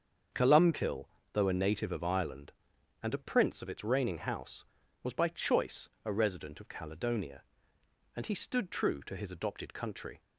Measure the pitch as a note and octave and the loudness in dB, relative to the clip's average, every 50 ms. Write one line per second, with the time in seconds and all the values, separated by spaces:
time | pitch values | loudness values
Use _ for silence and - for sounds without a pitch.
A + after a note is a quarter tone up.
0 | _ _ _ _ _ _ _ - B2+ B2+ C#3+ D#3+ F3 F3 D3 - G#2+ D#2+ C#2+ C2+ | _ _ _ _ _ _ _ 2 6 8 8 8 8 6 4 4 0 0 0 -2
1 | C#2 _ _ _ _ _ - G#2+ G2+ F#2+ F#2 F#2 F#2+ G2+ G#2 - A2+ F2 F2 D#2 | -8 _ _ _ _ _ 0 2 2 4 4 4 2 2 2 0 -2 -4 -2 -2
2 | E2 F2 F#2 F#2+ F2 D2 C2+ C2+ D2 - - _ _ _ _ _ _ _ _ _ | 0 0 2 2 0 -2 -4 -10 -14 -18 -20 _ _ _ _ _ _ _ _ _
3 | - A#2 - C#3+ _ - - B3 G3+ B2+ - - F#2+ F#2 F2 - - G#2+ B2 C#3 | -4 -4 -4 -4 _ 0 2 2 2 2 0 -4 -6 -6 -8 -6 0 0 2 2
4 | C3 G#2+ F2 D#2+ - B2+ A#2 D2 B1 - - - - _ _ _ _ _ _ _ | 2 0 -2 -2 -4 -4 -4 -4 -6 -10 -12 -14 -16 _ _ _ _ _ _ _
5 | - B2+ - - E3 E3 - - - - - - D2 - - - - - _ _ | -8 -6 0 0 0 0 0 -4 0 2 2 2 2 0 -6 -8 -10 -10 _ _
6 | _ A2 G2 G#2 A2 G#2 F2+ E2+ - D2+ D#2 - G#2+ _ - - E2 D#2 D#2+ E2+ | _ -2 2 2 2 2 0 -4 -8 -10 -10 -12 -12 _ -10 -8 -8 -8 -6 -4
7 | A#2+ A#2+ A#2+ A2 F2 C#2 C#2 C2+ _ _ _ _ _ _ _ _ _ _ _ _ | -2 0 0 0 -2 -4 -8 -16 _ _ _ _ _ _ _ _ _ _ _ _
8 | _ _ _ B2 A#2+ - G#3 - - - - B3 G3+ - - - - F3 E2 C#2+ | _ _ _ -8 -4 -2 -2 -2 -2 0 0 -2 -2 -2 -4 0 0 0 0 -2
9 | - - G2+ F2 G2 F2+ F#2 F2 - G#2 - - F2 - - - - A2 G2 - | -6 -8 -6 -6 -6 -6 -6 -4 -4 -4 -4 -6 -12 -10 -8 -6 -6 -6 -6 -8
10 | - - A#1 - _ _ _ | -10 -10 -12 -14 _ _ _